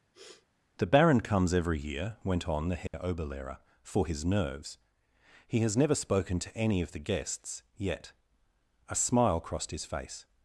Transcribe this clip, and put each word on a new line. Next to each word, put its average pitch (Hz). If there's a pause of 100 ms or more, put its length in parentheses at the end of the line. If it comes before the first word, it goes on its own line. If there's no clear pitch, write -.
(760)
"The 104
Baron 139
comes 92
every 85
year," 76
went 90
on 78
the 90
Herr -
Oberlehrer, 71 (240)
"for 95
his 78
nerves. 80 (720)
He 117
has 110
never 143
spoken 92
to -
any 110
of 78
the -
guests, - (120)
yet." - (760)
A -
smile 113
crossed -
his -
face. - (180)